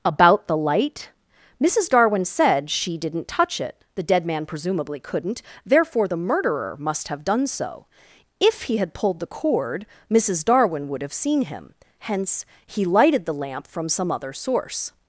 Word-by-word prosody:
"About 175 +4 +6
the 160 - +1
light? 155 - -1 0.5
Missus 355 - +3
Darwin 225 - +5
said 155 - +2
she 170 -1 -1
didn't 165 0 -5
touch 350 0 0
it, - - -6 0.2
the 190 - -5
dead 180 0 +2
man 155 -2 -3
presumably 155 -2 -4
couldn't, 200 - -5 0.2
therefore 280 -7 +3
the 180 -2 -3
murderer 185 - -1
must 155 +1 -4
have 145 0 -8
done 225 +8 +2
so. 270 - -6 0.5
If 435 +3 +4
he 225 -3 -1
had 190 -6 -3
pulled 190 -5 -1
the 170 - -5
cord 220 - -2 0.2
Missus 215 -7 +3
Darwin 195 - +3
would 140 -1 -6
have 140 +1 -7
seen 290 -1 0
him, - - -9 0.3
hence 195 -4 -3 0.2
he 200 -3 -3
lighted 220 - +5
the 160 - -3
lamp 140 -2 -8
from 165 -2 -6
some 180 +2 0
other 135 - -4
source. 250 - -3
185 Hz, 170 wpm, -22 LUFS, 155-245 Hz, 0.5 s, About